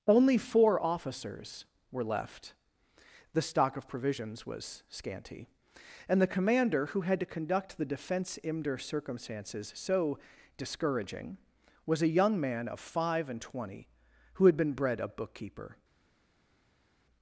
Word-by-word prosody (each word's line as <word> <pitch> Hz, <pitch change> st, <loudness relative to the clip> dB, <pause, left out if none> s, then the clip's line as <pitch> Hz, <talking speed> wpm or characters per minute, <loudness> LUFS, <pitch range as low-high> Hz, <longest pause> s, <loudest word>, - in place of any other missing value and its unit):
Only 245 Hz, +4 st, +8 dB
four 220 Hz, -3 st, +5 dB
officers 165 Hz, -6 st, -5 dB, 0.3 s
were -, -, -3 dB
left; -, -, -6 dB, 0.8 s
the 160 Hz, -, +3 dB
stock 145 Hz, -4 st, +2 dB
of 135 Hz, -, -9 dB
provisions 120 Hz, -4 st, -4 dB
was -, -, -9 dB
scanty; -, -, -11 dB, 0.6 s
and 185 Hz, +1 st, +4 dB
the 185 Hz, -, +7 dB
commander, 215 Hz, -, +3 dB
who 195 Hz, +7 st, -2 dB
had 190 Hz, +1 st, +1 dB
to -, -, 0 dB
conduct 185 Hz, +3 st, -3 dB
the 155 Hz, -, 0 dB
defense 160 Hz, +7 st, -4 dB
imder 155 Hz, -4 st, -3 dB
circumstances 110 Hz, -8 st, -7 dB
so 175 Hz, -7 st, 0 dB, 0.4 s
discouraging, -, -, -4 dB, 0.5 s
was 160 Hz, +1 st, +1 dB
a 160 Hz, 0 st, +4 dB
young 195 Hz, +3 st, +5 dB
man 120 Hz, -4 st, -2 dB
of -, -, -9 dB
five 165 Hz, -3 st, -2 dB
and 115 Hz, -2 st, -7 dB
twenty, 115 Hz, -, -10 dB, 0.5 s
who 190 Hz, -, +4 dB
had 175 Hz, -5 st, +10 dB
been 155 Hz, -3 st, +1 dB
bred 130 Hz, -3 st, -1 dB
a -, -, -3 dB
bookkeeper. -, -, -11 dB
160 Hz, 130 wpm, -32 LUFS, 135-185 Hz, 0.8 s, had